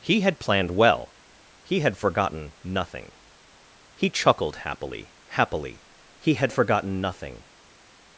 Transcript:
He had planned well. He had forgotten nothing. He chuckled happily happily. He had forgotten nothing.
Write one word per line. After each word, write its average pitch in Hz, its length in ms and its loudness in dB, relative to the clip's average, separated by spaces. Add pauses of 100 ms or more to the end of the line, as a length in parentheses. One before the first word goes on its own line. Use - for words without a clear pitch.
He 202 180 2
had 185 180 0
planned 98 320 0
well. 90 440 4 (460)
He 185 200 -2
had 127 140 0
forgotten 85 680 -2
nothing. 87 520 -8 (800)
He - 160 0
chuckled - 560 0
happily 67 480 -10 (140)
happily. 76 560 -4 (360)
He 160 140 2
had 131 180 0
forgotten 101 500 0
nothing. 73 420 -8 (760)